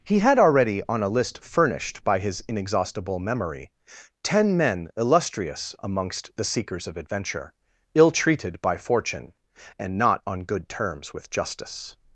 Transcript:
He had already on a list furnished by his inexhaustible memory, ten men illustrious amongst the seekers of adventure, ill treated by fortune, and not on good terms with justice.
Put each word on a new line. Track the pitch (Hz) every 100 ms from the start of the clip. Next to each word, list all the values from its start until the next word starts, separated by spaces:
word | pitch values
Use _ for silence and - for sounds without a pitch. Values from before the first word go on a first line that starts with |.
He | - 208
had | 233 262
already | 185 139 117 101 -
on | 113
a | 101
list | 117 113 -
furnished | - - 156 78 - -
by | - 95
his | 101 90 -
inexhaustible | 107 98 101 92 - 92 92
memory, | 95 123 87 69 69 _ _ - - _
ten | - 202 214 180
men | 143 90 82 -
illustrious | 120 165 - - 82 69 - -
amongst | 101 95 92 - - -
the |
seekers | 104 - 104 90 92
of | 85
adventure, | 80 101 98 82 67 _ _ _ _
ill | - 160
treated | - - 151 92 85
by | 92 87
fortune, | - 120 - 71 60 _ _ _ - -
and | 98 95
not | 117 98
on | - 92
good | 87 101 80
terms | - 104 73 -
with | - -
justice. | - - - - - - - _